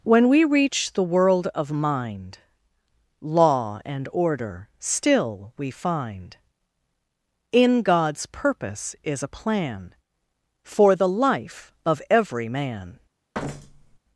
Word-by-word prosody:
When 230 +2 +6
we 295 +5 +7
reach 285 -3 +2
the 195 - +1
world 185 +1 +3
of 155 -2 -5
mind 120 -11 -4 0.8
Law 140 -9 +2
and 135 -1 -8
order 120 - -3
still 115 - 0
we 140 -2 -5
find; 125 - -7 1.1
In 245 0 +5
God's 165 -6 +1
purpose 105 - -5
is 145 -3 -5
a 140 - -8
plan 150 - -5 0.7
For 200 -2 +5
the 190 -1 +1
life 250 +5 -2
of 160 -1 0
every 130 - +2
man. 115 -7 -8
155 Hz, 105 wpm, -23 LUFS, -, 1.1 s, we